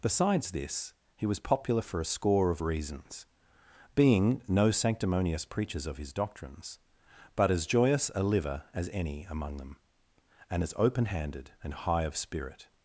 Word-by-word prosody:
Besides 180 - +2
this, 70 -5 -5 0.2
he - - -5
was 105 -2 0
popular 135 -4 +1
for 90 -6 -5
a - - -4
score 100 +2 +3
of 85 -1 -2
reasons, 75 -3 -5 0.7
being 125 -3 +6
no 100 +3 +5
sanctimonious 95 -6 +1
preachers 105 -5 -5
of 75 -2 -7
his 70 -3 -11
doctrines, - - -7 0.6
but 100 -2 +4
as 85 -3 +1
joyous 140 - +4
a 95 - 0
liver 80 -8 0
as 90 0 -4
any 75 -6 -5
among 75 -2 -7
them 70 0 -14 0.7
and 85 0 0
as 85 - -5
open 120 +2 +3
handed 75 - -6
and 70 - -8
high 85 +3 0
of 80 - -5
spirit. - - -6
90 Hz, 160 wpm, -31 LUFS, 80-110 Hz, 0.7 s, being